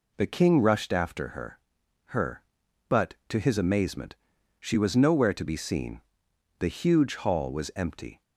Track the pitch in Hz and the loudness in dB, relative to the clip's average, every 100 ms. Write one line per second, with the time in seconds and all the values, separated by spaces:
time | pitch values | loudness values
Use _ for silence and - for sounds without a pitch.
0 | _ - 101 - 175 165 107 107 - 92 | _ -6 -4 2 4 6 4 2 0 -2
1 | 85 - 65 65 58 - _ _ _ _ | -2 -6 -10 -10 -14 -16 _ _ _ _
2 | _ 127 71 60 _ _ _ _ _ 123 | _ -4 -4 -6 _ _ _ _ _ 0
3 | 92 - _ 113 135 104 87 101 92 - | 0 -8 _ -2 0 0 0 2 0 -4
4 | 60 - _ _ _ _ - 113 101 117 | -14 -16 _ _ _ _ -4 0 2 4
5 | 143 165 113 90 80 80 - 82 58 58 | 4 4 2 0 -6 -6 -4 -6 -6 -12
6 | _ _ _ _ _ _ 87 - 170 165 | _ _ _ _ _ _ -6 -2 2 2
7 | 131 - 107 85 67 71 76 - 87 - | 2 -2 -2 -2 -4 -6 -8 -6 -6 -8
8 | 58 - _ | -18 -18 _